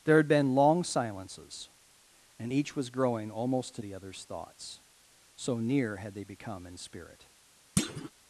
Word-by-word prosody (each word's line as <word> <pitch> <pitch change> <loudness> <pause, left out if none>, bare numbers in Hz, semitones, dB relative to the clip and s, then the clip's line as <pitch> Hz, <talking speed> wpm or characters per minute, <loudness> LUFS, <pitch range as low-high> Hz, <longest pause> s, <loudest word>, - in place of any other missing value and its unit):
There 155 0 +7
had 155 -1 +6
been 145 -4 +4
long 150 +5 +6
silences, 100 - -6 0.7
and 115 +2 -7
each 140 +2 -1
was 140 -4 -4
growing 120 -4 -1
almost 125 +3 -3
to 120 - -10
the 100 -4 -10
other's 95 0 -13
thoughts - - -12 0.6
so 120 -2 -3
near 115 -3 0
had 100 0 -11
they 100 -1 -10
become 100 -2 -13
in 90 0 -17
spirit. - - -16
120 Hz, 150 wpm, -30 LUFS, 100-135 Hz, 0.7 s, There